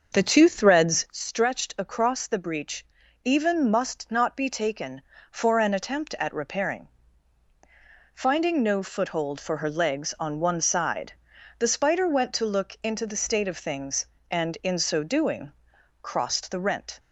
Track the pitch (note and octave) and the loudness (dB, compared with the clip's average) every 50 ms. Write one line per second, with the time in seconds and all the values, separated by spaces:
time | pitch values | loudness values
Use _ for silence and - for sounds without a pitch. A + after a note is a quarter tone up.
0 | _ _ - G3+ F#3+ - - D4 D#4+ E4+ - - A3 G3+ F3+ E3 E3 E3 E3 - | _ _ 0 2 2 6 8 8 8 8 6 6 8 8 10 10 8 6 2 -2
1 | - _ - - - - - - A3+ B3 C4 - - - - - F#3 - - - | -2 _ -10 -12 -12 -6 0 2 2 2 2 -4 -8 -6 -6 -10 -8 -8 0 0
2 | A3+ A#3+ C4 - - - A#3 G3 E3+ F3 D#3+ D3+ D3 - - - - _ _ _ | 2 2 2 -2 -4 -4 -4 -4 -2 -4 -6 -6 -6 -8 -12 -12 -14 _ _ _
3 | _ _ _ _ _ B3+ C4+ D4+ D4+ E4+ F4 E4+ C#4+ A3 G#3 A3+ C4 - - _ | _ _ _ _ _ 0 2 2 2 2 2 2 2 4 4 2 2 0 -8 _
4 | - _ A3 A#3 A#3+ C4 - - C4+ B3+ - - G#3+ A3 G#3+ - D#3+ E3 C3 C#3 | -10 _ 0 2 2 2 0 -4 -4 -4 -2 -2 -4 -4 -2 -4 -10 -10 -10 -14
5 | _ _ - - - _ - - - A3+ A3+ A3+ A3 G#3 G3+ F#3+ - - C4 D4+ | _ _ -20 -20 -20 _ -8 0 2 2 4 4 2 2 0 -2 -4 -4 -6 -6
6 | D#4 - - - D#3 D3+ - D3+ C#3+ - - F#3+ G3 E3 B2 G2 - - _ _ | -4 -6 -6 -6 -6 -4 -4 -6 -8 -6 -4 -4 -4 -4 -4 -6 -12 -20 _ _
7 | _ _ _ _ _ _ _ _ _ _ _ _ - _ _ - - - - - | _ _ _ _ _ _ _ _ _ _ _ _ -20 _ _ -20 -20 -20 -20 -20
8 | _ _ _ - - C4 C#4 D#4+ E4 F4 E4+ D4+ A3+ G#3+ G3+ G3 F#3+ - - G3+ | _ _ _ -2 0 2 2 2 2 2 2 2 2 2 0 0 -2 -6 -4 -4
9 | F#3 - - D#3+ D3 C#3 C#3+ C#3+ - - D#3+ D3 D#3 D3+ D3 E3 E3+ D3+ C3+ C#3+ | -4 -2 -2 -4 -2 -2 -6 -8 -6 -6 -4 -4 -4 -4 -2 0 0 0 -2 -4
10 | D3+ - - - D#3+ D3+ D3 D3+ E3 F3+ F3 E3 D#3+ - F#3 F3+ E3 C#3 G#2+ F#2 | -6 -10 -8 -6 -6 -6 -4 -2 -2 -2 0 0 -2 0 0 0 0 -2 -4 -4
11 | - - - _ _ _ - - - - - _ A#3 A#3 - - C#4+ D4 E4+ F4+ | -8 -10 -16 _ _ _ -20 -20 -20 -20 -6 _ -2 -2 0 2 2 2 2 2
12 | F#4 F4 C#4+ C4+ B3+ B3 - - A#3 A3 G3+ G3 F#3+ - - _ - A3 A3 G#3+ | 0 2 2 0 0 0 -2 -4 -2 0 0 -2 -2 -4 -10 _ -6 -6 -4 -4
13 | A3+ G#3 G#3+ G3+ - - A#3 G#3 G#3 F#3+ E3 - - E3 C#3+ C#3 C#3 C#3 - - | -6 -6 -4 -6 -2 -2 0 0 0 -2 -6 -6 -6 -6 -6 -6 -6 -6 -6 -6
14 | - _ _ _ _ _ F3+ E3+ E3 E3 D#3+ - - F#3 F3+ E3+ - - E3+ D#3 | -8 _ _ _ _ _ -2 -2 -2 -2 -4 -4 -4 -2 -2 -2 -2 0 -2 -2
15 | D3+ D#3+ B3+ D#4 D#4+ G#3+ B2+ - - C#3+ _ _ _ _ _ _ _ _ _ _ | -2 0 0 0 0 0 -2 -4 -10 -16 _ _ _ _ _ _ _ _ _ _
16 | - - - E3+ B2 A#2 - - - - - F#3 F3+ G3+ E3+ G#2 - - - - | -16 -4 -2 -2 -2 -2 -4 -6 -6 -6 -8 -4 -2 -2 -4 -4 -8 -14 -18 -18
17 | _ _ | _ _